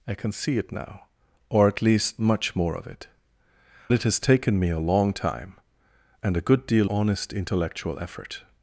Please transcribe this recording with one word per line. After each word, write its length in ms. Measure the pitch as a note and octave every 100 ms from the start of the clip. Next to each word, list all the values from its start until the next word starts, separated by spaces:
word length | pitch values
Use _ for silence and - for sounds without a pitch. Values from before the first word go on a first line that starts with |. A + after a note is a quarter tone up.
| -
I 80 |
can 160 | G2+ A2
see 260 | - - B2
it 140 | -
now, 360 | - - - _ _ _ _ _
or 180 | A2 G#2
at 140 | -
least 380 | A2+ G#2+ - -
much 360 | A2 G#2+ -
more 200 | F#2+ E2+
of 120 | E2+ E2+
it, 200 | - - _ _ _ _ _ _ _ -
it 120 | A#2+
has 140 | A2+ -
taken 400 | - C3 B2+ G2
me 120 | F2+
a 180 | E2 E2
long 240 | G2 G2+
time, 420 | G2 E2 A#1 - - _ _ _ _ _ _
and 140 | G#2 F2
a 120 | E2+
good 180 | C3 -
deal 240 | A2+ G2+
honest 460 | G#2 G#2+ G2 -
intellectual 640 | G#2 F2+ F#2 E2 - E2+ D2
effort. 440 | F2 - - - _ _